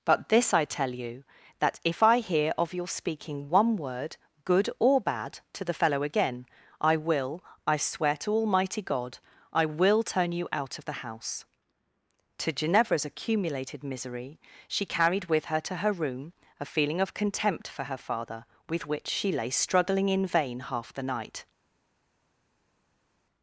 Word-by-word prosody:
But - - +3
this 230 +1 +5
I 155 - +5
tell 135 -3 -2
you, 125 +1 -8 0.4
that - - +1
if 165 +3 0
I 225 +2 +8
hear 160 -9 +1
of 170 0 0
your 180 0 -4
speaking 145 -5 -5
one 215 +7 +5
word, 135 -4 -6 0.3
good 185 +2 +4
or 270 +3 +6
bad, - - -4
to - - -6
the 175 - -3
fellow 145 -3 +2
again, 125 -4 0 0.3
I 160 +1 +5
will, 155 0 -1 0.2
I 155 - +5
swear 150 0 +1
to 210 - -3
Almighty 210 -2 +2
God, 125 -7 -4 0.3
I 160 0 +3
will 185 +8 +4
turn 180 -5 0
you 175 0 -3
out 135 0 -3
of 155 - -14
the 150 - -6
house." 115 -2 -7 0.9
To 160 - -1
Ginevra's 160 - +3
accumulated 150 - -3
misery, 130 +1 -7 0.3
she 200 - -1
carried 175 +4 +2
with 160 -2 +1
her 155 -1 0
to 185 - -5
her 210 +4 +1
room 150 -4 -5 0.3
a 145 - -5
feeling 155 +3 0
of 190 - 0
contempt 205 -2 -1
for 135 - -7
her 135 0 -6
father, 115 -1 -6 0.2
with 165 -1 -3
which 150 0 -4
she 195 - 0
lay 115 -5 -2
struggling 195 +7 +3
in 190 0 +2
vain 135 -9 0
half 120 -4 -6
the 135 - -6
night. 130 0 -5
160 Hz, 165 wpm, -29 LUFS, 135-190 Hz, 0.9 s, I